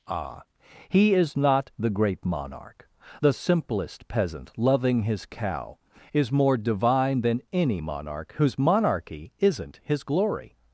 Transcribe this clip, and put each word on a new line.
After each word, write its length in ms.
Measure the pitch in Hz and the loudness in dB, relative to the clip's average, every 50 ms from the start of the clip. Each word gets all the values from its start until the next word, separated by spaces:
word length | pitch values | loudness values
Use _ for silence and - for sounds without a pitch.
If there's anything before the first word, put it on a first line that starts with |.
| _ | _
Ah, 360 | - 92 85 73 67 - - - _ _ _ _ - - - - _ | -6 -6 -6 -6 -8 -12 -16 -20 _ _ _ _ -20 -20 -20 -10 _
he 240 | - 190 208 214 196 | 4 4 6 6 6
is 240 | 185 175 147 - | 4 2 2 0
not 340 | 139 143 143 135 135 135 - _ | 2 2 4 4 2 0 -4 _
the 120 | - 107 117 | -2 -2 0
great 360 | 101 104 107 101 92 - - | 2 2 0 0 0 -2 -2
monarch! 640 | 90 85 73 69 67 67 65 - - - - - _ _ _ - - - - | -2 -2 -2 -4 -8 -10 -14 -16 -18 -20 -20 -20 _ _ _ -20 -20 -8 2
The 120 | - 147 127 | 2 2 2
simplest 760 | - - - 175 170 - - 120 101 85 76 - - - | 2 0 2 2 2 0 -2 -4 -4 -4 -6 -10 -18 -14
peasant 440 | _ - 120 98 85 78 69 67 - _ | _ -2 -2 -2 -2 -4 -10 -12 -14 _
loving 460 | - 113 123 135 131 123 127 123 120 104 | 0 2 2 2 4 2 2 0 2 0
his 220 | 110 110 98 - | 0 -2 -4 -6
cow, 540 | _ - - 117 95 87 69 58 53 - _ _ _ _ - - - - | _ -10 -6 -6 -4 -4 -6 -8 -12 -16 _ _ _ _ -20 -20 -4 -2
is 180 | 147 139 107 | -2 0 2
more 260 | 135 143 139 135 131 | 2 2 4 4 2
divine 640 | 120 104 120 110 95 113 117 131 131 131 135 135 127 | 2 0 -2 0 2 2 2 2 2 0 0 0 0
than 200 | 110 117 117 123 - _ - | 0 0 0 0 -4 _ -2
any 280 | 180 175 135 104 85 | 0 0 0 0 -2
monarch 540 | 78 78 73 71 73 73 73 76 80 _ - | -4 -6 -6 -8 -8 -8 -8 -8 -10 _ -2
whose 220 | - 151 135 - - | 0 0 0 2 0
monarchy 760 | 135 156 190 226 220 156 101 90 - - 82 73 78 - _ _ | 2 2 2 2 2 0 -2 -2 -4 -8 -12 -12 -12 -14 _ _
isn't 420 | 196 202 156 107 85 73 - - | 0 0 0 0 -8 -12 -12 -18
his 200 | _ - 147 143 | _ -4 -4 -4
glory. 560 | - - 139 175 208 214 - - - 113 _ _ _ _ | -2 -4 -2 -2 0 -2 -4 -6 -8 -14 _ _ _ _